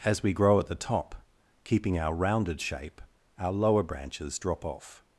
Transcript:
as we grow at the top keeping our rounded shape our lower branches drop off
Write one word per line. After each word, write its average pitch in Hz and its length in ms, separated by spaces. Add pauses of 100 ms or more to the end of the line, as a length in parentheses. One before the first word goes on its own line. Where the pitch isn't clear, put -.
as 107 200
we 98 100
grow 101 260
at 87 60
the 90 100
top - 480 (400)
keeping 104 360
our 80 160
rounded 92 440
shape - 440 (340)
our 92 140
lower 107 320
branches 71 560
drop 87 260
off - 400 (140)